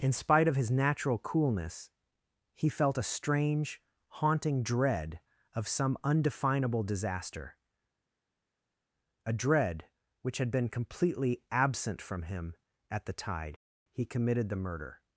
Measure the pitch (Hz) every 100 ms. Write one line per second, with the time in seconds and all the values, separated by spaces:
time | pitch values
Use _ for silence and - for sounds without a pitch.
0 | 135 123 - 156 160 135 113 127 139 143
1 | 143 117 - 165 147 101 80 - - _
2 | _ _ _ _ _ - 156 - 143 135
3 | - - - 147 147 151 151 - _ _
4 | _ - 151 156 156 139 117 120 135 95
5 | 78 80 _ _ _ 117 107 - 135 131
6 | 139 156 143 - 135 139 127 113 101 98
7 | 101 92 - 82 67 - _ _ _ _
8 | _ _ _ _ _ _ _ _ _ _
9 | _ _ - 113 131 156 104 80 - _
10 | _ _ 127 - 123 127 120 123 117 -
11 | 175 - 131 123 _ 120 135 120 117 90
12 | - 95 82 95 85 - _ _ _ 107
13 | - - - 85 78 76 _ _ _ -
14 | 117 123 117 120 104 95 92 82 69 -
15 | _